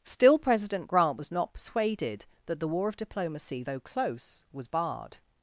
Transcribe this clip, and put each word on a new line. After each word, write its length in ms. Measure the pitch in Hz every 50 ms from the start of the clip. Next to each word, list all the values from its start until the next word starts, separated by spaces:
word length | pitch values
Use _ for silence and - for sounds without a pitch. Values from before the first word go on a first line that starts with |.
| _
Still 360 | - - - 247 262 302 311
President 480 | - 269 233 214 208 202 202 185 -
Grant 320 | - 180 180 170 151 131
was 140 | - 147 -
not 220 | 175 175 170 - _
persuaded 720 | - - - - 233 214 220 214 - 151 117 104 101 - - _ _ _
that 160 | - 165 151
the 60 | 165
war 220 | 156 160 180 196 214
of 80 | 208
diplomacy, 640 | - 214 _ - 202 180 165 151 151 - - 143 127
though 200 | 123 139 135 -
close, 640 | _ - - 254 262 185 120 - - - - - - _
was 160 | - 139 123
barred. 520 | - - 160 170 160 120 113 110 - - - _ _ _ _